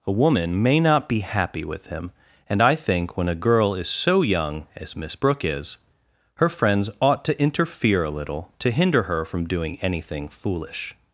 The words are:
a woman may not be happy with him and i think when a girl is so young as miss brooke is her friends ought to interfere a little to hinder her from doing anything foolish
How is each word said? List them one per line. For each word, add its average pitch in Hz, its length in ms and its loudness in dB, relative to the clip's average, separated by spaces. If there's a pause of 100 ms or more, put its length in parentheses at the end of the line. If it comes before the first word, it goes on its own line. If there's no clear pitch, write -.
a 101 60 -2
woman 98 500 2
may 131 180 4
not 156 280 2
be 113 120 0
happy 92 440 -2
with 80 240 -10
him 82 240 -8 (380)
and 104 120 2
i 127 140 6
think 87 400 -2
when 87 140 0
a 85 60 -2
girl 104 400 2
is 90 120 -6
so 185 340 0
young 78 540 -2
as - 200 -12
miss 82 200 -10
brooke 139 300 0
is 73 340 -4 (580)
her 165 140 2
friends 101 400 2 (120)
ought 139 240 2
to 147 160 0
interfere 143 640 2
a 76 60 -2
little 73 500 -6
to 123 120 0
hinder 143 340 2
her 82 220 -2
from 85 240 -4
doing 82 340 -4
anything 80 460 -4
foolish - 680 -8 (180)